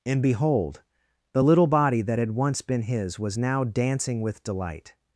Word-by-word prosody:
And 130 +1 -1
behold! 130 - +1 0.5
the 130 - +3
little 165 +4 +7
body 145 -6 +3
that 115 +2 -2
had 115 -2 0
once 135 +4 -1
been 125 -3 -2
his 105 -6 -4
was 105 0 -5
now 130 +3 0
dancing 125 0 -2
with 110 -1 -6
delight. 90 -6 -8
125 Hz, 175 wpm, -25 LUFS, 110-135 Hz, 0.5 s, little